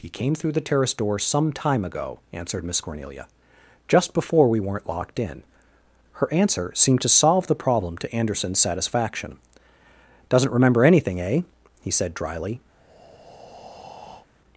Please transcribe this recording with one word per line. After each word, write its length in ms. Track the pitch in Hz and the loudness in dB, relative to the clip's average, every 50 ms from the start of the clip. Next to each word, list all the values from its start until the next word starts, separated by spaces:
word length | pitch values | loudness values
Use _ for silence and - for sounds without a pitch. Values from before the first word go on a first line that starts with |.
"He 80 | - 85 | -16 -14
came 240 | - - 113 135 156 | -8 -4 -2 -2 -2
through 200 | 151 - 156 147 | -2 -2 -2 -2
the 80 | 156 | -2
terrace 340 | 151 - 151 139 131 120 - | -2 0 0 2 2 0 -2
door 240 | - 110 104 104 101 | -2 -2 -2 0 -2
some 340 | - - - 147 156 156 143 | -2 0 0 0 0 0 -2
time 320 | - - 151 139 117 95 | -2 -2 0 0 0 0
ago," 360 | 85 - 76 69 67 60 - _ _ - | -2 -6 -8 -8 -8 -10 -14 _ _ -12
answered 300 | 85 85 - - 92 82 | -10 -8 -6 -6 -6 -6
Miss 180 | 87 87 - | -4 -6 -6
Cornelia. 480 | - 85 78 73 69 69 69 67 - _ _ _ _ _ _ _ _ _ _ _ _ - | -6 -6 -10 -10 -12 -12 -12 -14 -16 _ _ _ _ _ _ _ _ _ _ _ _ 4
"Just 240 | - 180 - - | 4 4 4 2
before 340 | _ 170 - - - 160 143 | _ -4 -2 2 4 6 6
we 140 | 120 113 110 | 6 4 0
weren't 260 | 98 98 98 104 _ | -2 -4 -6 -6 _
locked 320 | - 82 87 87 - _ - | -6 -6 -6 -8 -6 _ -6
in." 240 | 117 85 69 - - _ _ _ _ _ _ _ _ _ _ _ _ _ | -6 -6 -8 -14 -18 _ _ _ _ _ _ _ _ _ _ _ _ _
Her 200 | _ - - - | _ -2 -2 0
answer 380 | 151 170 175 - - - 90 87 | 2 2 2 2 0 -4 -6 -6
seemed 280 | - - - 139 131 123 | -2 0 2 4 4 2
to 80 | - 120 | 4 2
solve 400 | - - - 156 175 185 180 - | 4 6 6 6 4 4 2 0
the 60 | 151 | -4
problem 400 | - - 131 123 110 95 85 82 | 0 0 0 0 0 0 -4 -8
to 180 | - - - - | -8 -10 -6 -4
Anderson's 460 | 117 113 107 101 - - 92 92 - | -2 -2 -2 -2 -4 -4 -2 0 0
satisfaction. 800 | - 98 87 90 - - - 123 113 107 - - - 76 69 - _ _ _ - _ _ _ _ _ _ _ _ _ _ - _ _ _ | 0 0 0 -2 -4 -2 -2 -2 -2 -2 -6 -10 -12 -12 -14 -18 _ _ _ -20 _ _ _ _ _ _ _ _ _ _ -20 _ _ _
"Doesn't 240 | 123 127 131 127 | 4 4 4 4
remember 320 | 120 123 131 127 123 117 123 | 4 4 4 6 6 6 6
anything, 340 | 156 190 160 - 104 90 90 | 8 6 6 4 0 -4 -4
eh?" 220 | 87 92 120 170 175 _ _ _ _ - _ _ | -4 -2 -2 -2 -2 _ _ _ _ -20 _ _
he 100 | _ 95 | _ -6
said 240 | - - 95 87 85 | -4 -2 -4 -4 -4
dryly. 460 | - 82 78 80 82 80 98 117 139 _ _ _ _ _ _ - - - - - - - - - - - - - - - 50 - - - - - 50 - - - - _ _ _ _ _ _ _ | -6 -8 -6 -6 -6 -6 -6 -8 -8 _ _ _ _ _ _ -20 -20 -20 -20 -20 -20 -20 -20 -20 -20 -20 -20 -20 -20 -20 -20 -20 -20 -20 -20 -18 -18 -18 -20 -20 -20 _ _ _ _ _ _ _